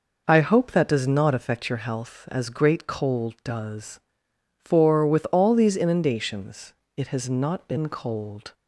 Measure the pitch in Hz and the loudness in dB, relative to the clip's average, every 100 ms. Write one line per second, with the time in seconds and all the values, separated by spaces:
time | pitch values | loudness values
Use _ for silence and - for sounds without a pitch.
0 | _ _ - 160 147 226 254 - - 147 | _ _ 4 4 6 2 2 0 2 0
1 | 127 139 151 127 - 117 - 120 113 113 | 2 2 2 0 -4 -6 -4 -6 -6 -8
2 | 117 - - 131 117 120 151 165 - - | -10 -18 -8 -6 -6 2 2 2 -4 -4
3 | 135 123 113 - - 113 110 107 - - | -2 -2 -4 -8 -8 -6 -8 -10 -14 -20
4 | _ _ _ _ _ _ _ 170 156 156 | _ _ _ _ _ _ _ 4 6 4
5 | 151 156 - 180 202 233 214 190 170 175 | 2 0 2 2 4 4 2 2 0 2
6 | 156 113 - 104 95 - - _ _ - | 0 -2 -6 -8 -12 -16 -20 _ _ -10
7 | 131 131 123 127 143 185 - 160 151 - | -6 -6 -4 -2 -2 -4 -6 -6 -4 -6
8 | 123 110 104 104 - _ | -6 -6 -8 -14 -18 _